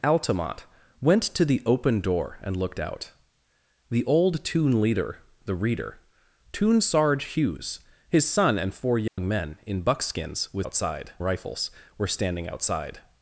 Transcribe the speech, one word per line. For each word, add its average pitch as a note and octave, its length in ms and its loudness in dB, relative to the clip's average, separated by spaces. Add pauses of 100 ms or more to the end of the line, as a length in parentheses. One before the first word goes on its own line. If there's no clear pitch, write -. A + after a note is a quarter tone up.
Altamont G#2 600 0 (340)
went F3+ 220 4
to - 240 2
the C#3 200 2
open A#2+ 360 2
door F2 400 -2
and F#2+ 140 -4
looked F#2 240 -4
out. - 320 -8 (800)
The A#2+ 160 0
old E3 380 2
Toon C#3 380 2
Leader, G2+ 400 0 (240)
the F#2+ 100 -2
Reader, E2+ 440 -2 (540)
Toon A3 280 4
Sarge D3+ 440 2
Hughes, - 560 -2 (260)
his - 200 4
son D3 300 2
and F#2 160 -2
four A#2+ 240 0
young G#2+ 300 -2
men E2+ 380 -2
in G2 160 -4
buckskins E2 720 -4
with G2 140 -4
outside D#2 580 -6
rifles - 520 -4 (260)
were G2+ 100 -2
standing E2+ 420 -2
outside. D#2 520 -4 (200)